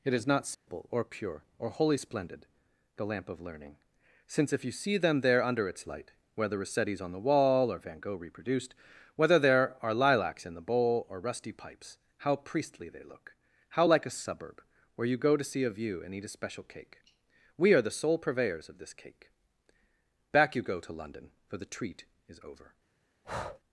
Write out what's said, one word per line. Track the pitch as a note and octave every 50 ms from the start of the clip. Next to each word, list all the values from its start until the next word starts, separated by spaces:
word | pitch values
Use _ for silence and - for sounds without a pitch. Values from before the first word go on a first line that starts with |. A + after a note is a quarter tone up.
| _
It | C#3 B2
is | A#2+ A2
not | C#3 C#3+ C3+ -
simple, | - - _ _ _ F2 E2+ - -
or | - A#2+ A2
pure, | - - - A2+ F#2+ D#2 D2 _ _ _ _
or | A2+ A2+
wholly | - - D#3 D#3 D3+
splendid, | B2+ - _ - G#2+ F2+ D#2+ D2+ - - _ _ _ _ _ _ _ _ _ _
the | - A2
lamp | G#2 G#2+ F#2+ E2+
of | - F2+ D#2+
learning, | E2+ F2 D#2+ D2+ D2 C#2+ D2+ _ _ _ _ _ _ _ _ _ _
since | _ - - D3+ - C#3+
if | C3 -
you | B2+
see | A2+ - - G3+ G#3
them | G3 E3+ E3+ D3+ C#3
there | B2 B2+ B2 B2 A2+
under | B2 B2 A#2 G#2
its | F#2 - - -
light | - C#2+ D2 - - _ _ _ _ _
(whether | - A2 G2+ G#2
Rossetti's | G2 G2 - - A#2+ G#2+ G#2 G2+ F2+
on | F#2+ F2
the | F2+ F#2+
wall, | G#2 C#3 C#3+ C#3+ C3+ C3+ C3 C3 C3 A#2
or | F#2 E2
Van | - F2 D#2+ D#2+
Gogh | - G2+ G2+
reproduced, | F2 E2+ D#2+ - - E2 A#2+ C3 B2+ A#2+ - - _ - - - - - - _
whether | - D#3 D#3 F3
there | D#3+ C#3 C3+ C3 C3 C3 B2+ - -
are | - A2+ A2
lilacs | A#2 C3+ C#3 C3+ A2 F#2 E2 - - -
in | F2 E2+
the | E2+
bowl | E2 A2+ A#2+ B2 A#2+ A#2+ A#2 A#2 - -
or | F#2+ F#2
rusty | F2+ A#2+ B2 - - A2+
pipes), | G2+ - - - - _ - - - _ _ _ _ _
how | - C#3+ C#3+
priestly | C#3 - - - D#3+ C#3+ - - - F2
they | E2 C#2+ C2+ C#2
look! | C#2+ - - _ - _ _ _ _ _ _ _ _ -
How | D#3+ E3+
like | E3+ E3 D3 -
a | B2
suburb | - - - - E2+ - D#2+ D2+ - - _ _ _ _ _ _ _
where | - A#2
you | A#2+ B2+
go | A#2+ - D3 D3+
to | D3 C#3
see | - - C#3 C3
a | A#2+
view | G2 G#2 A2+ A2 F#2+ E2 D#2+
and | F2 G2
eat | G2 G2
a | G#2
special | - _ - G2 - - -
cake! | - - E2 - _ - _ _ _ _ _ _ _ _ _ _ _ _
"We | - E3+ G#3+ F#3+
are | C#3
the | A2 G#2+
sole | - - - D#3 E3 D#3+
purveyors | - D#3 B2+ B2 B2 G#2 E2+ D#2+ D2+ -
of | D#2
this | - - - -
cake." | - - - _ _ - _ _ _ _ _ _ _ _ _ _ _ _ _ _ _ _ _ _ _ _ _
Back | - C#3+ D3+ C#3+ -
you | B2+
go | G2+ - G2 F2
to | - - E2+
London; | D#2+ D#2 D2 C#2 - C2 D2 _ _ _ _
for | -
the | F#2 - _ -
treat | - B2+ F#2 D#2+ - - _ _ _ _
is | - E2+ -
over. | - D2+ C#2 - D2 - _ _ _ _ _ _ _ _ _ _ _ - - - - - - _ _ _